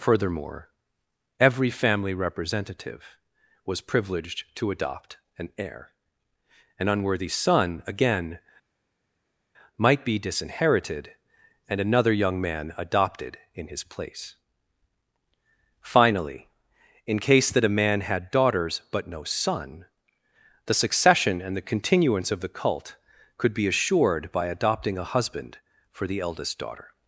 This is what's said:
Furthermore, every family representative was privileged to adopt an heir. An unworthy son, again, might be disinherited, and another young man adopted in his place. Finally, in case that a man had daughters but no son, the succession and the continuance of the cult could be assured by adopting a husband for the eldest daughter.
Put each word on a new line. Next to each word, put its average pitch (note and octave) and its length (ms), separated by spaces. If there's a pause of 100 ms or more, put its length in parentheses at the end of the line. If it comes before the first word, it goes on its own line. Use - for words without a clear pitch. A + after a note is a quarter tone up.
Furthermore, E2+ 680 (680)
every B2+ 300
family G2+ 460
representative F#2 1000 (500)
was F#2 140
privileged F#2 640 (100)
to G#2 160
adopt - 460 (200)
an E2+ 120 (100)
heir. C2+ 320 (880)
An F#2+ 100
unworthy G2 380
son, F2+ 580
again, F#2+ 540 (1400)
might C3+ 300
be A2 120
disinherited, F#2+ 920 (580)
and G2+ 140
another A2 320
young F#2+ 260
man D#2+ 380
adopted F2+ 580 (180)
in E2 140
his - 160
place. - 540 (1500)
Finally, F#2+ 640 (600)
in G#2+ 100
case C3+ 320
that A2+ 200
a G#2 100
man G#2 220
had F#2 280
daughters A2 520 (100)
but G2+ 160
no D#2+ 160
son, F#2 640 (800)
the A2 100
succession A2 680
and F#2+ 140
the F#2 140
continuance A2+ 600
of F#2+ 100
the F2+ 140
cult - 440 (400)
could A2 180
be G#2+ 100
assured F#2 680
by F2 140
adopting G2 540
a F2+ 120
husband C#2+ 460 (320)
for - 160
the F#2+ 140
eldest E2 400
daughter. - 340 (140)